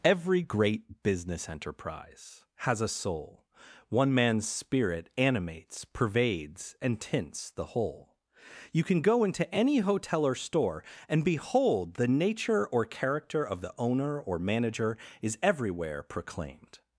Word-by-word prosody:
Every 185 Hz, -1 st, +5 dB
great 110 Hz, -, -1 dB
business 90 Hz, -4 st, -2 dB
enterprise -, -, -11 dB
has -, -, 0 dB
a -, -, 0 dB
soul -, -, -5 dB, 0.4 s
one 135 Hz, 0 st, +4 dB
man's 115 Hz, -3 st, +4 dB
spirit 100 Hz, -8 st, -1 dB
animates, 90 Hz, -12 st, 0 dB
pervades 100 Hz, -9 st, -1 dB
and 120 Hz, -4 st, -1 dB
tints -, -, -4 dB
the -, -, -8 dB
whole. -, -, -4 dB, 0.6 s
You 165 Hz, +1 st, +2 dB
can 185 Hz, -5 st, +3 dB
go 220 Hz, +2 st, +5 dB
into 180 Hz, 0 st, -2 dB
any 255 Hz, +6 st, +4 dB
hotel 190 Hz, -6 st, +1 dB
or 130 Hz, -2 st, +3 dB
store, -, -, -1 dB, 0.2 s
and 155 Hz, +1 st, +2 dB
behold! 160 Hz, -, +2 dB
the 120 Hz, -, +1 dB
nature 205 Hz, -, +2 dB
or 120 Hz, -3 st, +1 dB
character 150 Hz, +5 st, -2 dB
of 95 Hz, -3 st, -5 dB
the -, -, -9 dB
owner 135 Hz, +4 st, 0 dB
or 90 Hz, -7 st, -4 dB
manager 110 Hz, +3 st, 0 dB, 0.2 s
is 110 Hz, 0 st, -2 dB
everywhere 90 Hz, -, 0 dB
proclaimed. 65 Hz, -, -10 dB
125 Hz, 135 wpm, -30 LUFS, 105-165 Hz, 0.6 s, Every